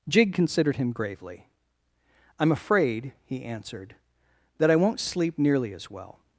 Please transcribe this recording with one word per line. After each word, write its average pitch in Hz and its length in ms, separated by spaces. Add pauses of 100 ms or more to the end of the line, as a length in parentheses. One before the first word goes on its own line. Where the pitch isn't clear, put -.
Jig 190 260
considered 156 440
him 120 160
gravely. 95 540 (920)
"I'm 156 140
afraid," 135 600 (140)
he 131 180
answered, 107 520 (600)
"that 156 120
I 160 60
won't 190 240
sleep 165 380
nearly 139 360
as - 160
well." 92 300 (200)